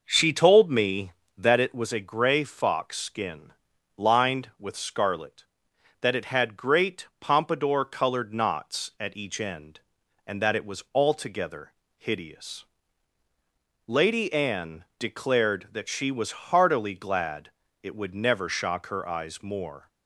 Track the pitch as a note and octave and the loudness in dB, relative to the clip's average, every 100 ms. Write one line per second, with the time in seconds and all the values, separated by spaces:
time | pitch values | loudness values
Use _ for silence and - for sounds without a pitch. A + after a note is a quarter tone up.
0 | - - D#3+ C#3+ E3+ G#3 F#3 A#2+ G2+ G2 | 0 2 2 6 10 10 8 2 2 -2
1 | F#2+ _ _ - A2+ A#2+ B2+ B2+ A2+ A2+ | -6 _ _ 0 4 4 4 -2 -4 -4
2 | F#2+ A2+ B2 D3 C#3 - A2 E2 - - | -6 0 2 2 -2 -2 -2 -2 -6 -10
3 | - - F#2+ D#2 D2+ _ _ _ _ - | -10 -8 -8 -10 -20 _ _ _ _ -2
4 | G#2+ A#2 B2+ C3 B2+ _ G2 - - - | 4 4 4 -2 -8 _ -12 -10 -8 0
5 | G2+ E2+ D2 - _ _ _ _ _ _ | 0 0 -8 -18 _ _ _ _ _ _
6 | B2 B2 - C3 A#2 G#2 B2 D#3+ F#3+ F3+ | 0 0 -2 0 0 -4 2 2 2 -4
7 | - _ - D3 D#3 D#3 C#3+ C#3+ C3+ - | -20 _ 2 2 2 -2 0 0 -2 -2
8 | C3 B2+ A2 A2 A2 D#2 - - - _ | 0 0 -4 0 0 0 -6 -10 -10 _
9 | G#2 G#2 G2+ - G#2+ E2 D2+ - _ _ | -10 -8 -10 -6 -6 -8 -14 -20 _ _
10 | _ _ - G2+ G#2+ G#2+ G2+ F#2+ - C3 | _ _ -12 -2 0 0 -4 -14 -4 0
11 | C#3+ D3 A#2+ G2 E2+ D2+ C#2+ _ _ _ | 2 0 -6 -8 -8 -10 -18 _ _ _
12 | - G2+ D#2+ D2 - - - _ _ _ | -6 -6 -8 -16 -16 -16 -18 _ _ _
13 | _ _ _ _ _ _ _ _ - B2+ | _ _ _ _ _ _ _ _ -2 2
14 | F#3+ A3+ G#3 D3 C#3 G2 E2 D#2+ - _ | 2 0 -2 -2 -2 -4 -8 -14 -20 _
15 | A2+ - C3+ B2+ G#2+ G2 - A2 - - | -10 -6 0 2 2 -2 -6 -10 -8 -6
16 | C3+ B2+ G#2+ - - F3+ F3+ C#3 G#2 F#2 | -4 -4 -6 -8 0 4 4 2 -2 -8
17 | G2 F#2+ E2 D2 - _ _ _ G2 G#2+ | -2 -2 -2 -8 -16 _ _ _ -12 -8
18 | G2+ G2 A#2+ A2 F2 - F#2+ F2 - G2 | -8 -2 0 0 -2 -4 -4 -4 -6 -8
19 | F2+ E2+ D#2+ - G2+ G2+ E2+ C#2+ _ _ | -6 -8 -8 -12 -10 -8 -8 -12 _ _